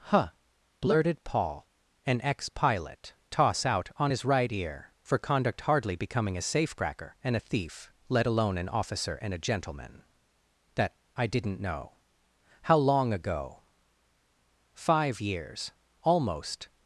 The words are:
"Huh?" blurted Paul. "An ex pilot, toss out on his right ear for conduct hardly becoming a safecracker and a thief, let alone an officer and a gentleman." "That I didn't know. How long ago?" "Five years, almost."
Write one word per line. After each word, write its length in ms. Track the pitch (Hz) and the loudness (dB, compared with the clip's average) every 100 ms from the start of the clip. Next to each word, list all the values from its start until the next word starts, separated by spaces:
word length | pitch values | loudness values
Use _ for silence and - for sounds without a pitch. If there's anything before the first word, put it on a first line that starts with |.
"Huh?" 240 | - 202 101 _ _ _ _ _ | 4 2 2 _ _ _ _ _
blurted 420 | 135 156 160 151 | 2 4 4 0
Paul. 440 | - 120 151 143 _ _ _ _ | -2 0 0 -4 _ _ _ _
"An 160 | - 127 | -2 0
ex 280 | 131 - - | 0 -4 -6
pilot, 640 | - 143 110 131 - - _ _ | 0 2 2 -4 -12 -20 _ _
toss 360 | - 135 - | 2 4 4
out 240 | 135 101 - - | 0 0 -2 -2
on 140 | 143 | 0
his 160 | 131 | 2
right 260 | 123 135 123 | 2 2 2
ear 420 | 104 85 71 - _ | -2 -6 -8 -16 _
for 160 | - 131 | -2 -2
conduct 420 | - 139 127 - | 2 2 2 -2
hardly 340 | - 151 107 | 0 2 2
becoming 420 | 90 104 123 104 90 | -4 -2 0 0 -2
a 40 | |
safecracker 720 | - 151 160 - 82 71 - - | -2 0 -2 -2 -6 -6 -14 -8
and 120 | 131 | -2
a 60 | 113 | -2
thief, 500 | - 120 80 - - _ _ | -2 -4 -4 -12 -20 _ _
let 180 | 123 120 | 0 2
alone 300 | 113 110 90 | 2 2 0
an 120 | 90 | -2
officer 460 | 113 - 101 - | -4 -4 -6 -6
and 180 | 73 110 | -6 -6
a 60 | 87 | -4
gentleman." 640 | - 104 - 71 62 - _ _ _ _ _ _ _ | -2 -4 -4 -12 -14 -20 _ _ _ _ _ _ _
"That 200 | - 101 _ _ - | -2 -2 _ _ -4
I 100 | 117 | 0
didn't 340 | 127 104 92 | 0 -2 -4
know. 340 | 98 76 - _ _ _ _ _ _ _ | -4 -6 -10 _ _ _ _ _ _ _
How 140 | - 160 | 2 4
long 360 | 135 139 123 | 6 4 2
ago?" 500 | 98 98 80 65 - _ _ _ _ _ _ _ _ _ _ _ | 0 -2 -4 -6 -14 _ _ _ _ _ _ _ _ _ _ _
"Five 460 | - - 160 147 113 | -4 2 4 2 -2
years, 520 | 104 90 76 - - _ _ _ | -4 -4 -6 -12 -14 _ _ _
almost." 680 | 160 175 117 78 - - - _ | 2 2 2 -2 -8 -12 -16 _